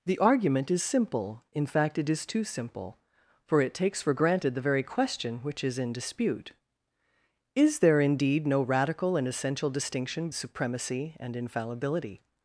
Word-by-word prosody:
The 185 +1 0
argument 185 - +4
is 180 -1 +3
simple; 150 - -1
in 150 -1 -1
fact, 150 +1 +1
it 155 -1 -1
is 155 0 0
too 225 -1 -2
simple; 120 - -8 0.5
for 155 -2 +4
it 130 - -1
takes 190 +3 -1
for 145 - +2
granted 155 -2 +2
the 135 - -3
very 135 0 +2
question 225 - -2
which 145 +3 -6
is 130 -2 -2
in 125 -2 -3
dispute. 130 - -4 1.0
Is 300 +2 +5
there 160 -3 +7
indeed 145 +1 +2
no 135 -1 +3
radical 155 +8 +1
and 130 -4 0
essential 135 +3 -2
distinction 140 +3 -3
supremacy 130 +3 -4
and 125 -2 -9
infallibility? 120 - -5
145 Hz, 160 wpm, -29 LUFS, 130-165 Hz, 1.0 s, there